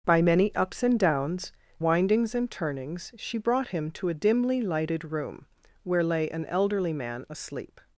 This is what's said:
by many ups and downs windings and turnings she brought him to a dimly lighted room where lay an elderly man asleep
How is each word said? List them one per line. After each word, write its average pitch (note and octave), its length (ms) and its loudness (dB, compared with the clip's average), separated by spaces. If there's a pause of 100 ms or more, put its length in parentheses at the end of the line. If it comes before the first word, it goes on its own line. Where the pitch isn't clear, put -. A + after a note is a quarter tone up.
by E3 160 6
many F3 340 4
ups F#3 280 -2
and B3 160 2
downs D#3 520 0 (260)
windings F#3+ 560 2
and A#3+ 160 -2
turnings D3 680 -6
she - 220 -8
brought B3 320 0
him D#3 220 -2
to - 180 -4
a E3 40 0
dimly B3 480 2
lighted D#3+ 420 -2
room D3 420 -6 (380)
where F3 200 2
lay D#3+ 260 0
an D#3+ 160 -4
elderly G3 480 0
man B2 360 -6
asleep - 500 -10 (200)